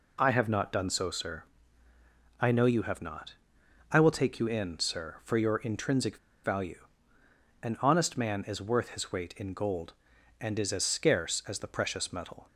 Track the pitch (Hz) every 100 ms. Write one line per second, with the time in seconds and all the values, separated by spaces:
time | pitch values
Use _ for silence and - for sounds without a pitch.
0 | _ - 135 123 110 104 95 104 95 -
1 | 90 - 90 80 - _ _ _ - -
2 | _ _ _ _ 120 120 123 117 101 92
3 | 85 76 - - _ _ _ _ - 156
4 | 160 - 131 - 113 113 92 80 - 87
5 | 80 - - 113 110 107 117 104 - 135
6 | 113 - _ _ - 98 90 - - _
7 | _ _ _ _ _ _ 117 110 135 170
8 | 160 - 113 101 98 98 101 120 - -
9 | - 95 87 - 98 92 104 90 85 _
10 | _ _ _ _ 113 107 101 95 - -
11 | 160 107 80 - - 101 104 - 104 95
12 | - 92 82 - -